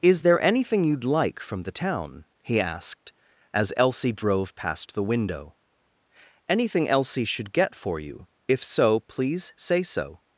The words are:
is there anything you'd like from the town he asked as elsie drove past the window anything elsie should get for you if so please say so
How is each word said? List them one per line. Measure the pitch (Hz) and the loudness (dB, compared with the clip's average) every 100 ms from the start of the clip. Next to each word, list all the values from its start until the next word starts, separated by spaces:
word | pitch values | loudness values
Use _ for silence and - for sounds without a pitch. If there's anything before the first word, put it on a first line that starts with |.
is | 175 180 | 6 6
there | 170 175 | 4 4
anything | 170 240 247 214 | 4 2 0 2
you'd | 160 147 | 2 0
like | 120 156 120 - | 0 0 0 -4
from | - 98 | -8 -6
the | 90 | -6
town | - 185 131 76 67 - _ | -4 -4 -4 -6 -12 -20 _
he | - 113 | -2 0
asked | 90 82 - - - _ _ _ _ | 0 -4 -12 -14 -18 _ _ _ _
as | 87 98 | -2 0
elsie | - 131 123 127 | 2 2 2 -2
drove | 104 104 95 95 | 0 0 2 -2
past | - 90 78 - | -4 -6 -4 -6
the | - | -4
window | 101 120 101 78 76 _ _ _ _ _ _ _ - _ - | -2 0 -2 -4 -12 _ _ _ _ _ _ _ -20 _ -2
anything | 196 233 180 156 | 0 2 0 2
elsie | 135 131 - | 2 2 -2
should | 113 - 104 | -2 -4 -2
get | - 185 | 0 0
for | - 98 82 | -2 -6 -6
you | 76 58 - _ - | -8 -14 -18 _ -2
if | 131 | 0
so | - - 117 110 | 0 4 4 4
please | - - 131 175 - - | 0 -4 -2 -2 -6 -8
say | - 175 | -2 0
so | 185 - 71 87 _ | 0 -4 -6 -12 _